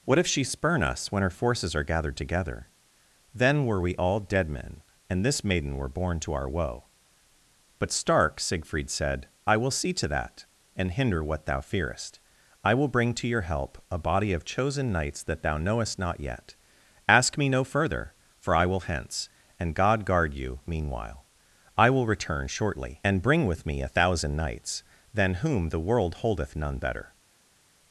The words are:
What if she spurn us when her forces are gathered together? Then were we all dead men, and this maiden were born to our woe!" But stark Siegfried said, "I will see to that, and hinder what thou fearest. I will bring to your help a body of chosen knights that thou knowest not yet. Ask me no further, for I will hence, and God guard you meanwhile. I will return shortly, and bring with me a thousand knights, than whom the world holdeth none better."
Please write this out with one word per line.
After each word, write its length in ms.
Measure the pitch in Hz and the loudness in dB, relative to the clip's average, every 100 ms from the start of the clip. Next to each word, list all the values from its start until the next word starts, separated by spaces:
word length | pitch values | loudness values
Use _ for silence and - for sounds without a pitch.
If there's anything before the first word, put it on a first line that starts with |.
What 140 | - 139 | 4 4
if 80 | |
she 180 | 175 - | 4 0
spurn 380 | 127 - 151 165 | -2 -2 0 2
us 300 | 71 - - | 2 0 -4
when 100 | 104 | 0
her 80 | 95 | 0
forces 460 | - 120 120 90 | 2 0 0 -2
are 80 | 78 | -2
gathered 340 | 71 82 78 71 | 0 -2 -2 -6
together? 520 | 71 85 90 58 - _ _ _ _ _ _ | -2 -2 -2 -8 -14 _ _ _ _ _ _
Then 320 | 104 123 147 127 | 2 4 4 2
were 120 | 98 | 2
we 160 | 90 87 | 0 2
all 220 | 90 107 | 2 0
dead 300 | 101 98 82 | 2 0 2
men, 320 | 69 - - _ _ _ | -4 -10 -16 _ _ _
and 160 | 92 | 0
this 200 | 113 143 | 0 0
maiden 340 | 101 90 71 69 | 0 0 0 -4
were 120 | 67 | -6
born 300 | 67 90 82 | -4 -2 -2
to 120 | 76 | -2
our 160 | 71 67 | -4 -2
woe!" 360 | 78 76 58 - _ _ _ _ _ _ _ _ _ | -2 -4 -6 -16 _ _ _ _ _ _ _ _ _
But 140 | - | -4
stark 480 | - - 160 80 - | -2 2 4 4 0
Siegfried 500 | - 90 - 80 71 | -4 -4 -2 -6 -4
said, 380 | - 71 67 71 _ | -2 -2 -2 -8 _
"I 120 | - 107 | 0 2
will 120 | 131 | 2
see 240 | - 175 | -2 -2
to 140 | 180 76 | -2 -2
that, 400 | 71 58 - - _ _ | -2 -4 -14 -20 _ _
and 140 | - 92 | -4 -2
hinder 340 | 90 127 85 | 0 0 0
what 220 | 76 78 | -2 -4
thou 160 | - 67 | -2 -6
fearest. 580 | - 101 71 - - - _ _ _ _ | -4 -4 -4 -6 -14 -16 _ _ _ _
I 100 | 98 | 2
will 140 | 123 143 | 2 2
bring 260 | 120 117 | 2 0
to 140 | 117 120 | 0 -2
your 140 | 117 | -2
help 380 | 82 71 67 - - | -2 -4 -4 -10 -8
a 80 | 87 | -4
body 340 | 78 95 104 | 0 0 2
of 100 | 85 | -2
chosen 480 | - - 139 139 131 | -2 -4 -2 -2 -2
knights 300 | 87 73 - | -2 -2 -6
that 220 | - 78 | -6 -2
thou 160 | 80 76 | -2 -2
knowest 400 | 87 117 110 - | 0 0 -2 -4
not 200 | 87 78 | -4 -4
yet. 360 | 69 58 - - _ _ _ _ - | -8 -10 -14 -20 _ _ _ _ 6
Ask 300 | 113 127 - | 6 6 0
me 100 | 139 | 2
no 160 | 131 | 2
further, 520 | 135 143 160 62 55 _ _ _ | 0 0 0 -2 -6 _ _ _
for 160 | - | 2
I 100 | 82 | 4
will 160 | 90 95 | 4 0
hence, 480 | - 76 - - - _ _ _ | -2 -6 -6 -8 -10 _ _ _
and 160 | 85 | -2
God 300 | 76 98 110 | 2 4 4
guard 280 | 98 90 82 | 2 2 2
you 280 | 69 64 64 | -2 -8 -8
meanwhile. 640 | - 80 76 62 55 58 _ _ _ _ - - | -6 -4 -2 -4 -8 -14 _ _ _ _ -6 4
I 140 | 117 | 4
will 160 | 131 113 | 4 0
return 400 | 104 - 73 65 | -2 -2 -4 -4
shortly, 520 | - 107 - 62 - | -2 -4 -4 -8 -2
and 180 | 101 95 | 0 2
bring 240 | 110 160 | 2 2
with 220 | 120 82 80 | 2 -2 -4
me 160 | 69 | -4
a 100 | 67 | -2
thousand 420 | - 87 87 73 | 2 2 2 0
knights, 460 | 73 78 57 - - - - _ | -2 -2 -6 -10 -10 -12 -20 _
than 320 | 107 92 92 | 0 2 2
whom 240 | 156 120 82 | 0 0 0
the 100 | 85 | -2
world 360 | 85 120 87 | 0 0 0
holdeth 400 | 80 117 90 67 | -2 -2 -2 -4
none 240 | 78 76 69 | -4 -4 -4
better." 340 | 69 55 - _ _ _ _ _ _ _ _ | -6 -6 -12 _ _ _ _ _ _ _ _